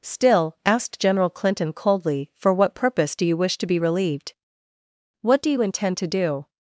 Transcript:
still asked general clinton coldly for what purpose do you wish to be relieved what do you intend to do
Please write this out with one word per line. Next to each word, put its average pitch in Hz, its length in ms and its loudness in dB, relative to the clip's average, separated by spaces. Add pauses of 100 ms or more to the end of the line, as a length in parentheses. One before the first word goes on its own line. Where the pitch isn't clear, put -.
still 180 640 2
asked - 340 -2
general 190 300 2
clinton 185 440 -2
coldly 160 640 -2
for 190 180 0
what 190 200 2
purpose 185 420 -2
do 185 100 -2
you 165 120 2
wish 185 220 -2
to - 80 -4
be 175 120 0
relieved 165 560 -2 (880)
what 262 200 2
do 311 80 -2
you 269 120 0
intend 190 360 -2
to 180 100 -6
do 156 380 -2 (220)